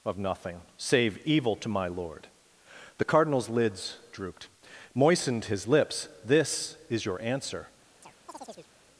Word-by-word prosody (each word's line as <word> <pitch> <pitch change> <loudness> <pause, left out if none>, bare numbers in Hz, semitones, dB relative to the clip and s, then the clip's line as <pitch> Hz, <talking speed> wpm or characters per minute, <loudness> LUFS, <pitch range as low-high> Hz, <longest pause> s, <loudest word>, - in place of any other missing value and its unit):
Of - - -4
nothing 90 -3 -6 0.2
save 110 -6 +2
evil 155 0 +2
to 115 - -7
my 95 -4 -1
lord." 90 -1 -9 0.7
The - - 0
Cardinal's 150 -8 +3
lids 115 -5 -1
drooped; - - -11 0.5
moistened 135 - +3
his 100 -3 -4
lips." - - +3 0.2
This 155 +5 +2
is 115 -3 -2
your 90 - -4
answer?" 130 +4 -5
115 Hz, 120 wpm, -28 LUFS, 100-150 Hz, 0.7 s, Cardinal's